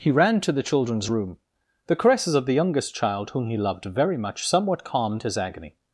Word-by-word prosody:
He 155 - +2
ran 180 +9 +5
to 175 - +1
the 135 -4 -1
children's 120 -7 0
room. 100 -6 -3 0.5
The 170 - +3
caresses 235 - +4
of 135 -2 +2
the 130 - +1
youngest 155 -3 +1
child, 100 -1 -2
whom 125 -4 -3
he 115 - -3
loved 95 -2 -3
very 135 - 0
much, 105 -1 -4
somewhat 180 0 +1
calmed 110 0 -2
his 115 -5 -3
agony. 80 -5 -7
120 Hz, 210 wpm, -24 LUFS, 100-170 Hz, 0.5 s, ran